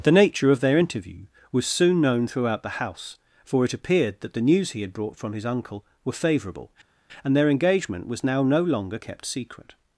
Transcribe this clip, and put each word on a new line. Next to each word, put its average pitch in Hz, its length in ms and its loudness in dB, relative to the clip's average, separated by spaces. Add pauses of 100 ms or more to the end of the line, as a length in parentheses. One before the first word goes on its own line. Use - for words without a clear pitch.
The 151 80 6
nature 175 380 6
of 135 120 4
their 139 180 4
interview 95 480 -4 (260)
was 127 140 0
soon 180 340 2
known 120 260 2
throughout 117 380 -4
the - 160 -10
house; - 400 -10 (260)
for 127 200 2
it 123 100 -2
appeared 131 460 0
that 127 120 -10
the 117 160 0
news 175 220 2
he 107 120 -8
had 95 100 -8
brought 107 260 -8
from 107 140 -8
his 107 120 -8
uncle 120 400 -6 (200)
were 127 80 -4
favourable, 98 580 -4 (520)
and 135 140 2
their 147 120 4
engagement 147 600 0
was 117 160 -6
now 135 180 0
no 143 220 2
longer 110 340 -2
kept - 300 -14
secret. - 480 -12 (240)